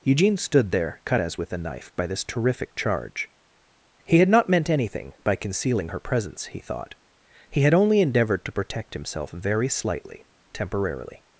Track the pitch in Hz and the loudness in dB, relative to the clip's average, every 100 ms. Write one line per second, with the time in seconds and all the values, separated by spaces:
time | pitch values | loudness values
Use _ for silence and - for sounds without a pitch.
0 | 135 139 202 196 - 143 107 92 82 - | 2 4 4 2 2 2 2 0 -2 -6
1 | - 127 85 - 85 90 82 64 - - | -2 -2 0 -4 -6 -6 -8 -10 -10 -6
2 | 87 92 - 120 120 123 - - 113 82 | -4 -6 -6 -2 -2 -2 -8 -4 -2 -2
3 | 57 - - _ _ _ _ _ _ _ | -4 -10 -12 _ _ _ _ _ _ _
4 | - 165 180 226 202 180 156 151 113 - | 2 4 6 4 4 0 2 0 0 -6
5 | 67 - - 98 101 92 131 117 82 90 | -12 -6 -2 -2 -2 -4 0 0 -2 -8
6 | - 123 98 - - - - 60 - - | -2 -2 -2 -10 -12 -14 -8 -8 -8 -16
7 | _ _ _ _ _ 147 139 170 208 214 | _ _ _ _ _ 2 4 6 6 4
8 | 165 123 110 95 - - - - - - | 4 2 2 0 -2 -6 -4 -8 -8 -10
9 | 73 78 71 87 98 107 131 - 113 82 | -8 -8 -8 -6 -2 0 0 -2 -4 -4
10 | - - _ _ _ - 95 101 95 67 | -8 -20 _ _ _ -8 -4 -2 -2 -4
11 | 50 - _ | -10 -16 _